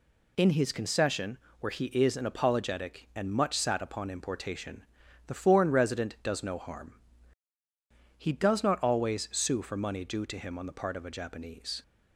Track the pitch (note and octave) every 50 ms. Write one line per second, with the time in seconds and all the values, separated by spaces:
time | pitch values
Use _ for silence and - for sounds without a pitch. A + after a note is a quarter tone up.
0 | _ _ _ _ _ _ _ - F3+ F#3+ D3+ D3+ C#3 - - - A2 G#2 - -
1 | D#3 C#3+ - - F#2+ G2+ B2 - _ - - _ - G#2+ - - C3 A#2+ - B2
2 | C3+ C3 - C3 B2 G#2+ - - - B2+ A#2+ A#2+ G2+ - F#2 F2+ F2+ F2 - -
3 | - _ - A2 G2+ G2 G2+ A#2 D3 D3 - - - B2 G2+ - - - - G#2+
4 | G2 G2 F#2 F2+ - G2 F#2 - - G2 F2 - - - - - - _ _ _
5 | - - - - - - C3+ - - F#3 F#3+ G3 F#3 D#3+ C3+ C3 B2 G#2+ A#2+ A2+
6 | A2+ G#2 - - - A2 G2+ - - G2 F2+ E2+ - - D#2 C#2+ - - - -
7 | - - - - - - - _ _ _ _ _ _ _ _ _ _ _ _ _
8 | - _ _ _ - D#3+ C#3 - - G3+ A3 G#3 - G#3 F3+ - - B2 A#2+ A#2
9 | A#2 A2+ A2 G#2 - - - - - - C#3 A2 F#2+ - G#2 G2+ G#2 G#2 G2 F#2+
10 | F2+ - - G#2+ G#2 - - F#2 - F#2 F2 F2 F#2 F2+ - - - F#2+ F2+ F2+
11 | E2 F2 E2+ F#2 F2 E2 - E2 E2 E2 E2 - - - - - - _ _ _
12 | _ _ _